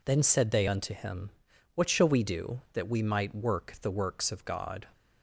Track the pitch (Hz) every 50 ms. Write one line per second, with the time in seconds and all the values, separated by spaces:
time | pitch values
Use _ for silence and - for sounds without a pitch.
0 | _ - 135 147 143 - - 143 120 107 117 107 98 101 101 95 - - 104 -
1 | - 98 95 92 92 101 - _ _ _ _ _ _ _ _ - 175 - - -
2 | 185 156 143 123 110 98 87 82 - - 120 131 - _ _ - 87 101 120 113
3 | 110 107 104 104 101 101 - 107 101 117 101 85 - - - - - 107 92 101
4 | 98 92 - - - - 107 101 - - 87 90 92 - 92 101 - - _ _
5 | _ _ _ _